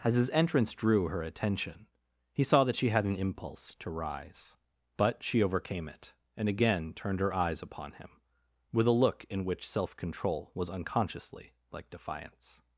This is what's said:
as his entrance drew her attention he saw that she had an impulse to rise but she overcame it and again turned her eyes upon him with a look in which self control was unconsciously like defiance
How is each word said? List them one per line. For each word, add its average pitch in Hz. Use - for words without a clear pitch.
as 120
his 123
entrance 156
drew 107
her 85
attention 95
he 143
saw 139
that 127
she 127
had 107
an 98
impulse -
to -
rise 76
but 107
she 113
overcame 90
it -
and 107
again 101
turned 98
her 95
eyes 87
upon -
him -
with 113
a 120
look 123
in 95
which 90
self -
control 82
was 90
unconsciously -
like -
defiance -